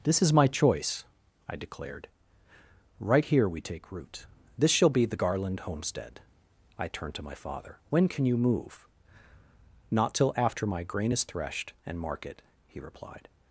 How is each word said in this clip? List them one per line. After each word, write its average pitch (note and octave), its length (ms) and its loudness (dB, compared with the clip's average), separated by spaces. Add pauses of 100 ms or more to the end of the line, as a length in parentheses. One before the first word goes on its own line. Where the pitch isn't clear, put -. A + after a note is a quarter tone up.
"This D#3 180 4
is D#3+ 120 6
my D3 140 8
choice," - 580 2 (420)
I - 80 -8
declared. - 520 -12 (920)
"Right B2 260 4
here B2+ 220 4
we E2 140 -4
take - 300 -10
root. E2 340 -12 (320)
This D#3+ 140 4
shall - 180 4
be B2 160 4
the A2+ 100 -4
Garland F#2+ 480 -2
Homestead." - 600 -10 (560)
I E2+ 100 -4
turned - 280 -8
to - 80 -10
my C#2+ 120 -10
father. - 440 -12 (100)
"When F3 180 4
can C#3+ 180 -2
you B2 120 2
move?" A#2+ 500 -2 (1040)
"Not A2 220 0
till C#3 240 2
after A#2+ 280 0
my F2+ 180 -2
grain G2+ 280 -2
is A#2+ 140 0
threshed - 500 -8 (120)
and E2+ 140 -8
market," - 440 -8 (240)
he - 120 -14
replied. - 500 -16 (220)